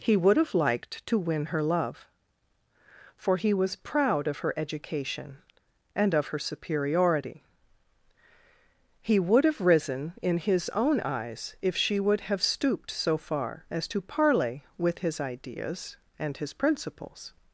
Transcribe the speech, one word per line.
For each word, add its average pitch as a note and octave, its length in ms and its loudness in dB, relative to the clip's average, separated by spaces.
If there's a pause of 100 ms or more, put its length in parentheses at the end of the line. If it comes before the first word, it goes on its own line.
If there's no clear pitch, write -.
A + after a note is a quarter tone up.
He G#3+ 160 4
would F#3+ 200 6
have D#4 180 0
liked C3+ 500 0
to A3+ 140 2
win D#3+ 280 -2
her D#3+ 140 -2
love, D3+ 460 -2 (1080)
for F#3 220 0
he G#3 160 2
was F#3+ 220 0
proud G3+ 520 0
of C#3+ 120 -4
her D#3 180 -2
education C#3+ 800 -8 (580)
and G3 200 2
of D3 120 2
her D3+ 120 -6
superiority. D3+ 1040 -2 (1600)
He G#3+ 200 4
would G3+ 240 4
have D#4 180 2
risen D#3+ 600 4
in F3 180 0
his F3+ 300 0
own C4 320 0
eyes A#2 600 -6
if F#3 140 -2
she - 240 0
would G#3 220 0
have G3 200 -4
stooped - 480 -2
so - 260 -2
far C3+ 540 -6
as E3 180 -6
to G3+ 120 -2
parley F3 640 2 (140)
with E3+ 220 0
his E3 200 -2
ideas C3 760 -8 (200)
and D3 200 -4
his D3 160 -6
principles. - 800 -4 (200)